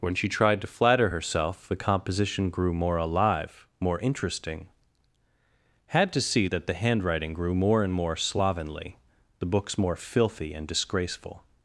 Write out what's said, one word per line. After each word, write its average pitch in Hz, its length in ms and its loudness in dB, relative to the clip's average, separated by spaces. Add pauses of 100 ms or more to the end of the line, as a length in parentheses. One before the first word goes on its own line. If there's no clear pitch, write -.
When 90 140 -2
she 107 120 -2
tried 104 340 2
to - 60 -8
flatter 120 440 4
herself 82 580 -2
the 98 80 -2
composition 98 760 0
grew 90 240 0
more 85 220 0
alive, 82 720 -2 (140)
more 87 180 0
interesting, 87 720 -4 (1200)
had 180 240 2
to 135 100 0
see 104 240 2
that 87 240 -2
the 90 60 -2
handwriting 87 580 0
grew 87 240 -2
more 104 260 4
and 92 120 0
more 85 240 -2
slovenly, 85 800 -4 (420)
the 92 60 -4
books 98 320 0
more 90 180 2
filthy 101 580 0
and 78 140 -8
disgraceful. - 800 -4 (180)